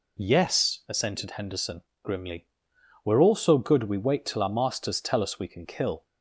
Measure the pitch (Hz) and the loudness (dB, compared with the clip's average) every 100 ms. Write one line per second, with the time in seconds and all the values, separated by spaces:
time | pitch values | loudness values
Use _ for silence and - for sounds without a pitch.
0 | _ - 98 143 175 - - - - - | _ -8 2 2 4 0 -2 -4 -8 -6
1 | 107 101 101 - 101 92 - 87 _ _ | -4 -6 -10 -8 -8 -6 -8 -10 _ _
2 | - 95 92 85 _ _ _ _ _ _ | -6 -6 -6 -10 _ _ _ _ _ _
3 | 104 113 180 208 - 147 - 143 107 98 | 2 6 6 6 4 4 4 2 2 -2
4 | 120 143 - 110 98 110 127 - - 95 | 0 -2 -4 -2 -2 0 -2 -2 -6 -6
5 | - 120 101 - 92 87 85 - 123 82 | -2 -2 -2 -4 -8 -8 -16 -4 -4 -4
6 | _ _ | _ _